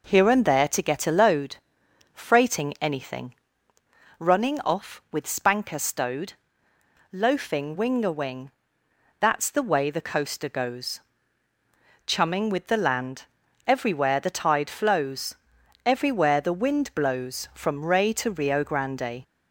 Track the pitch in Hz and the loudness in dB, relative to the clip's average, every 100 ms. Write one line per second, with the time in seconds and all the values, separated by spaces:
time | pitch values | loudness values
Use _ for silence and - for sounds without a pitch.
0 | - 196 196 254 190 135 147 - 165 143 | 4 4 6 6 4 4 2 0 -2 -2
1 | - 165 220 151 139 - _ _ _ _ | 0 4 4 4 -2 -14 _ _ _ _
2 | _ - - 233 247 - 143 - 151 135 | _ -20 4 4 6 0 -4 -4 -4 -4
3 | - 123 123 _ _ _ _ _ _ _ | -8 -12 -12 _ _ _ _ _ _ _
4 | _ _ 165 185 247 294 - 185 - - | _ _ 2 2 2 -2 -2 -2 -4 -20
5 | _ 156 - - 196 208 - 190 - - | _ -8 -6 0 2 0 -4 -6 -6 -4
6 | 123 131 190 - _ _ _ _ _ _ | -4 -4 -10 -14 _ _ _ _ _ _
7 | _ 185 226 277 - 151 143 165 240 254 | _ -2 0 0 -2 -4 -4 -4 -2 0
8 | 208 151 139 127 139 _ _ _ _ _ | -2 -2 -6 -8 -16 _ _ _ _ _
9 | _ _ 214 - - 294 240 143 143 151 | _ _ 0 2 -2 -2 0 0 0 -4
10 | - 156 143 - 143 139 123 123 127 - | -4 -4 -4 -6 -8 -4 -6 -6 -12 -12
11 | _ _ _ _ _ _ _ _ _ _ | _ _ _ _ _ _ _ _ _ _
12 | - - 165 185 220 185 - 226 156 127 | -6 0 0 0 -2 -4 -2 0 2 0
13 | 127 131 - _ _ _ - 262 226 147 | -4 -12 -18 _ _ _ 0 0 0 0
14 | 135 139 185 - 165 147 143 - 214 185 | 0 2 -2 0 2 2 0 -2 0 0
15 | 139 135 - - _ _ _ _ - 262 | -2 -6 -10 -12 _ _ _ _ 0 2
16 | 285 226 147 147 175 180 254 294 277 - | 0 2 4 4 0 0 0 0 -2 0
17 | 139 127 127 - - - 165 143 160 180 | 0 -2 -6 -10 -12 -4 -4 -4 0 2
18 | 208 220 233 175 143 143 143 147 135 131 | 2 0 -4 -2 0 0 0 -2 -2 -6
19 | 123 120 - _ _ | -6 -8 -16 _ _